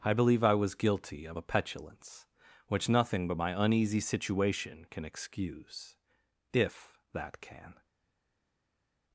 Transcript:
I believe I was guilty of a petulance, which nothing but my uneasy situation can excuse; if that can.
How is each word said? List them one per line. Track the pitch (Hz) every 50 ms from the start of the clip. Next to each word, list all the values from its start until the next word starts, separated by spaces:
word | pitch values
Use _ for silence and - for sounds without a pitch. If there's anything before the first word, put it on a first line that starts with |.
| -
I | 107 107
believe | 113 120 120 123 113 117
I | 107 104
was | 104 104 98 -
guilty | - - 107 101 92 - - - 73 80
of | 80 82
a | 85
petulance, | - - - 104 - - - - - 78 - _ - - - - - _ _ _ - - - - _ _
which | 104 98 - -
nothing | 117 120 120 - - 92 90
but | 85 87
my | 82 85 90
uneasy | 90 98 104 107 113 113 110 101 104 107
situation | 101 - - 101 - - 98 92 98 101 95 - - - 78 80 80 _
can | - - 78
excuse; | 78 - - - - - 104 98 85 76 78 78 _ - - - - _ _ _ _ _ _ _ _ _ _ _ _
if | - 127 104 - - - - - _ _ _ _
that | - 80 76 73 - _
can. | - - 76 - - 85 - _ _ _ _ _ _ _ _ _ _ _ _ _ _ _ _ _ _ _ _ _ _ _ _ _ _ _